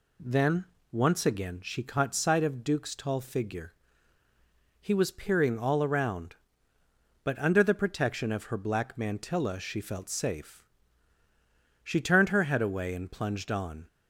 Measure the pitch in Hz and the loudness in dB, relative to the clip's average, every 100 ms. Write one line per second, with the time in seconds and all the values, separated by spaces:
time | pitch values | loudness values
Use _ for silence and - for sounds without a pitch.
0 | _ _ 127 135 143 170 - _ _ 113 | _ _ 0 2 4 2 -4 _ _ 2
1 | 139 170 - 101 92 90 - - 120 143 | 2 4 0 0 -6 -8 -8 -8 -4 -2
2 | 135 - 165 160 156 131 117 147 - - | -2 0 2 2 2 -2 0 0 -2 -8
3 | 139 135 127 131 107 92 80 _ _ _ | -4 -4 -2 -4 -4 -8 -12 _ _ _
4 | _ _ _ _ _ _ _ _ - 196 | _ _ _ _ _ _ _ _ 0 2
5 | 185 - - 185 139 113 120 147 147 143 | 2 0 0 4 4 2 0 2 2 2
6 | 131 90 85 - _ _ _ _ _ _ | 0 -2 -8 -16 _ _ _ _ _ _
7 | _ _ - 127 151 185 202 202 196 - | _ _ -6 0 4 6 6 4 0 0
8 | 127 - 117 107 - 107 104 107 117 - | -2 0 -2 -2 -4 -4 0 -2 -2 -4
9 | 107 101 - 180 120 92 - 107 - 95 | -4 -4 -4 -2 -2 -4 -6 -6 -6 -10
10 | 95 - 131 78 - - _ _ _ _ | -6 -4 -2 -4 -10 -20 _ _ _ _
11 | _ _ _ _ _ _ _ _ - 165 | _ _ _ _ _ _ _ _ -4 -2
12 | - 185 190 202 151 135 107 95 92 90 | 4 4 6 2 2 0 0 0 -4 -4
13 | 92 - 104 101 - 101 90 78 82 _ | -8 -6 -4 -4 -4 -4 -4 -10 -16 _